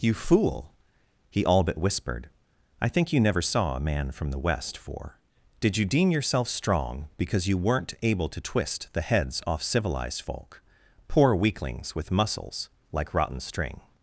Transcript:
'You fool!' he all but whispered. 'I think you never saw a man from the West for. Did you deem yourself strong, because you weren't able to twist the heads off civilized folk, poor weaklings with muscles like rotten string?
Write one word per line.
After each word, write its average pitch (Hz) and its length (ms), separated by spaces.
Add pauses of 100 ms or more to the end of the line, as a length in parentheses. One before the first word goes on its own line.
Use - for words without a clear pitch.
'You 113 120
fool!' 85 580 (560)
he - 160
all 92 180
but 85 140
whispered. 65 520 (520)
'I - 80
think 170 240
you 147 60
never 104 220
saw 82 340
a 65 40
man 73 320
from 71 200
the 67 80
West 73 360
for. - 440 (400)
Did 104 180
you 107 80
deem 156 240
yourself 131 400
strong, 71 680
because 87 300
you 98 80
weren't 107 460
able 101 280
to - 120
twist - 540
the 80 80
heads 78 440
off 80 160
civilized 73 600
folk, - 420 (460)
poor 135 260
weaklings 85 640
with 78 160
muscles - 560 (240)
like 73 200
rotten 69 280
string? - 400 (220)